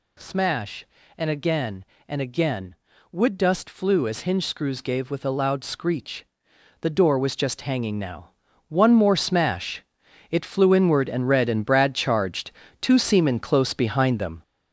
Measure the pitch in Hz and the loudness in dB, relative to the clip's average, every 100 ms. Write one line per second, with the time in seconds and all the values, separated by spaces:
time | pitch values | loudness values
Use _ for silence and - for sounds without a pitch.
0 | _ _ - 190 185 135 104 - - _ | _ _ -6 -2 0 -2 -6 -14 -20 _
1 | _ - 156 151 165 160 120 95 - _ | _ -6 -4 -2 0 0 -2 -8 -14 _
2 | _ 143 131 123 160 107 92 - _ _ | _ -6 -4 0 0 -2 -8 -16 _ _
3 | _ 170 240 190 185 185 - - 190 190 | _ -2 -2 2 0 0 -6 -6 0 0
4 | 113 113 180 190 - - 143 131 - 127 | 0 -4 -2 -2 -4 -6 -6 -4 -4 -4
5 | 127 139 139 135 135 139 - - 170 160 | -4 -6 -4 -2 -2 -4 -6 -6 -4 -4
6 | - - _ _ _ _ _ _ 160 156 | -6 -16 _ _ _ _ _ _ -4 2
7 | 170 135 135 - 135 - 143 131 113 104 | 4 4 -2 -2 -4 -4 -6 -4 -2 -4
8 | 95 82 80 _ _ _ _ 156 226 233 | -6 -10 -16 _ _ _ _ 2 4 6
9 | 202 190 - 180 151 87 - - _ _ | 4 2 0 0 0 -2 -8 -12 _ _
10 | _ _ _ 165 - - 190 190 180 147 | _ _ _ -6 -4 2 4 6 4 2
11 | 131 123 127 135 120 110 107 135 139 131 | 0 -2 2 2 2 0 2 2 2 0
12 | - 113 95 - - _ - _ - 254 | 0 0 0 -6 -14 _ -20 _ 2 2
13 | - 196 156 120 - 143 131 - 113 131 | 4 2 4 0 2 2 2 0 -2 2
14 | 131 113 90 82 _ _ _ | 0 0 -4 -8 _ _ _